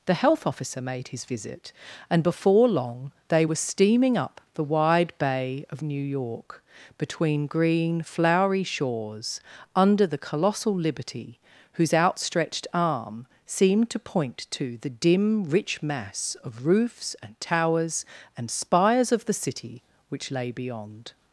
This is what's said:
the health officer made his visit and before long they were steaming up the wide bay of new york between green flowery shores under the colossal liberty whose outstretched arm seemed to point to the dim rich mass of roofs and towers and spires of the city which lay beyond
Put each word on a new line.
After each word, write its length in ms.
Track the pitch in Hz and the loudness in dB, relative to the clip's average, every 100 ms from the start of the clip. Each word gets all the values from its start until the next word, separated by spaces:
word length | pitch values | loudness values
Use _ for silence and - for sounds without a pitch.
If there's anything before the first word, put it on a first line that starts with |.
| - | 0
the 60 | |
health 320 | 175 269 320 156 | 2 4 2 0
officer 340 | - 123 131 | -4 -8 -8
made 280 | 127 127 - | -6 -8 -8
his 160 | 123 | -12
visit 460 | - 120 - - - _ - - - | -6 -8 -6 -14 -18 _ -20 -20 0
and 140 | 170 | 2
before 440 | 165 - 196 196 247 | 2 2 4 6 6
long 440 | 165 123 120 139 _ _ | 2 -2 -10 -14 _ _
they 180 | 160 | 2
were 120 | 160 | 2
steaming 640 | 160 - - 202 240 262 226 | 0 -4 2 4 6 4 2
up 220 | 131 - _ | -2 -8 _
the 80 | - | -6
wide 500 | 147 156 156 170 170 _ | -2 2 4 4 2 _
bay 460 | 139 131 131 135 - | -2 -2 -4 -6 -10
of 100 | 135 | -8
new 220 | 156 143 | -6 -4
york 600 | 139 139 120 113 _ - _ - - - | -4 -4 -4 -8 _ -20 _ -20 -20 -8
between 500 | 151 - 160 147 147 | -8 -2 0 0 0
green 560 | 160 165 165 165 170 | 0 2 2 0 -2
flowery 600 | 160 - 165 175 196 190 | -4 0 2 4 2 0
shores 760 | 180 - 135 117 107 107 - - - - - | -2 -4 -4 -4 -8 -10 -10 -12 -14 -20 -2
under 320 | 185 196 202 190 | 4 6 6 2
the 100 | 147 | 0
colossal 560 | - 151 190 208 220 | -4 0 0 0 -2
liberty 680 | 190 160 135 - 123 117 117 _ - _ | 0 -2 -2 -10 -10 -12 -18 _ -20 _
whose 200 | - 160 | 0 2
outstretched 720 | 165 175 - - 175 151 - - | 4 4 0 -4 -2 -2 -6 -4
arm 540 | 175 170 135 107 110 127 _ | 0 0 0 -6 -12 -16 _
seemed 440 | - - 190 202 233 | -12 2 4 4 2
to 100 | 226 | -4
point 480 | - 190 131 - - | -4 -2 -2 -6 -12
to 260 | - 135 120 | -6 -6 -6
the 120 | 143 | -8
dim 600 | 120 170 180 208 220 170 | 0 4 4 4 2 2
rich 340 | 170 - - | 0 0 -6
mass 540 | 151 139 98 - - - | -4 -4 -6 -8 -10 -10
of 200 | - 110 | -12 -4
roofs 520 | 139 202 233 - - - | 2 2 2 -4 -14 -12
and 180 | 202 - | -16 -14
towers 640 | - 170 165 165 165 - - - - - | -2 0 2 0 -2 -6 -10 -20 -16 -10
and 120 | 117 | -8
spires 640 | - - 175 202 247 240 | -8 2 4 6 4 2
of 140 | 226 | 0
the 80 | - | 0
city 500 | - - - 117 120 _ _ _ | -4 -4 -8 -14 -16 _ _ _
which 240 | 139 - | -10 -6
lay 220 | 135 123 | -6 -6
beyond 600 | 117 127 117 104 107 117 _ _ | -6 -8 -8 -12 -16 -20 _ _